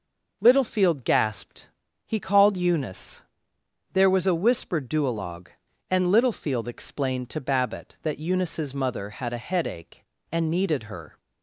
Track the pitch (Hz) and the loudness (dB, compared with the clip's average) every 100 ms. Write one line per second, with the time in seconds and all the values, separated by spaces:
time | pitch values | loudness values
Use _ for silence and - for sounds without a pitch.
0 | _ _ _ _ 214 254 254 - 185 151 | _ _ _ _ 4 4 0 2 2 2
1 | 120 135 110 104 - - - _ _ _ | 2 2 2 -4 -18 -20 -20 _ _ _
2 | _ 214 - 202 202 190 175 165 113 - | _ -6 2 4 6 4 0 0 -2 -8
3 | - - _ _ _ _ _ _ _ 190 | -16 -20 _ _ _ _ _ _ _ 2
4 | 190 185 185 170 202 254 - 165 127 156 | 4 4 2 2 2 0 -2 -4 0 0
5 | 139 110 92 87 90 - _ _ _ 185 | 0 -2 -4 -8 -14 -20 _ _ _ 0
6 | 180 202 254 - 156 127 113 113 - - | 4 4 2 -2 -4 -2 -4 -10 -12 -4
7 | 135 127 123 156 135 135 127 92 - - | -2 -2 -4 -6 -2 0 0 -6 -12 -8
8 | 156 151 160 185 180 - 143 139 131 110 | -6 -4 -2 0 -2 -4 -6 -2 -2 -2
9 | 101 - 123 120 - 185 135 87 - - | -8 -6 -6 -6 -4 -4 -4 -8 -14 -20
10 | _ _ _ 170 160 170 185 143 104 92 | _ _ _ -4 -2 -2 0 -2 -4 -12
11 | 76 _ _ _ | -12 _ _ _